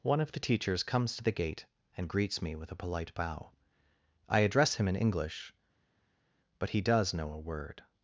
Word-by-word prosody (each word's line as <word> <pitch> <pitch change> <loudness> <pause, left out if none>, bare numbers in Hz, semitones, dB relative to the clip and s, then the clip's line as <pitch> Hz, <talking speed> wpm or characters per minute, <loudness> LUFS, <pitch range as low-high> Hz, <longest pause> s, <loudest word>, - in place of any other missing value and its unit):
One 145 +1 +3
of 155 -1 0
the - - -6
teachers 100 -6 +1
comes 125 +1 +1
to 120 - -7
the 115 -1 +3
gate 85 -4 -4 0.3
and 90 -2 -5
greets 100 +3 0
me 80 -3 -4
with 80 +1 -11
a - - -10
polite 85 -2 -5
bow. 80 -3 -5 0.8
I 105 - +5
address 130 +9 +6
him 105 - +1
in 95 - +1
English, 95 -7 -1 1.1
but - - -2
he 105 - +2
does 110 -1 +4
know 80 -3 -4
a 75 - -10
word. 75 -2 -9
95 Hz, 195 wpm, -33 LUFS, 80-115 Hz, 1.1 s, address